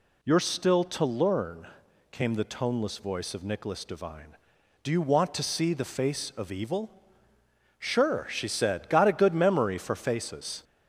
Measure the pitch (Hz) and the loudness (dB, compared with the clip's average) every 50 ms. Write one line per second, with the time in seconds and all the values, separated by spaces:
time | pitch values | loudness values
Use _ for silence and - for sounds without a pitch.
0 | _ _ _ _ _ 127 156 175 - - - - - 185 180 175 175 180 - - | _ _ _ _ _ 4 4 4 4 0 -6 0 2 4 4 4 2 -2 -2 -2
1 | 165 131 117 117 160 202 196 139 95 82 82 82 90 - - - _ _ _ _ | 0 0 2 2 2 2 2 0 -2 -4 -8 -14 -16 -18 -20 -20 _ _ _ _
2 | _ _ - - 131 117 113 107 104 - - - 127 120 123 120 110 98 - - | _ _ -6 -2 -2 0 0 -2 -2 -4 -4 -4 -4 -2 -2 -2 -4 -4 -6 -8
3 | - 98 95 90 92 - - 95 87 101 107 - - 107 92 - - - 95 82 | -6 -6 -6 -4 -6 -8 -10 -8 -6 -6 -6 -6 -6 -8 -8 -8 -10 -12 -12 -10
4 | 90 80 78 76 73 76 78 _ _ _ _ _ _ _ _ _ _ 135 156 175 | -10 -12 -12 -14 -18 -20 -20 _ _ _ _ _ _ _ _ _ _ -2 0 0
5 | 160 135 143 151 180 175 - - 151 - - - 165 170 170 135 123 - - - | 2 4 4 4 4 0 -2 -6 -6 -4 -2 -2 0 0 0 -2 -4 -6 -2 -2
6 | 131 139 147 - - - - - 104 85 98 92 107 113 170 202 220 214 - - | -2 -2 -2 -4 -10 -10 -8 -10 -8 -8 -6 -6 -6 -4 -4 -6 -6 -8 -14 -20
7 | _ _ _ _ _ _ _ _ _ _ _ _ _ _ _ _ - - - 233 | _ _ _ _ _ _ _ _ _ _ _ _ _ _ _ _ -8 0 2 4
8 | 269 311 - 101 73 - - - - 107 - - 117 107 95 85 - - - 160 | 4 4 2 -4 -6 -8 -8 -6 -6 -4 0 2 2 2 2 0 -2 4 6 6
9 | 196 208 170 - 196 196 165 165 170 196 196 151 117 101 92 87 - - 110 - | 6 6 6 6 4 4 6 4 4 4 6 4 2 2 0 -4 -4 -4 -6 -2
10 | - 127 117 117 - - - 73 - - - - - _ _ _ _ | -2 -2 -2 -2 -4 -8 -12 -12 -10 -12 -12 -12 -16 _ _ _ _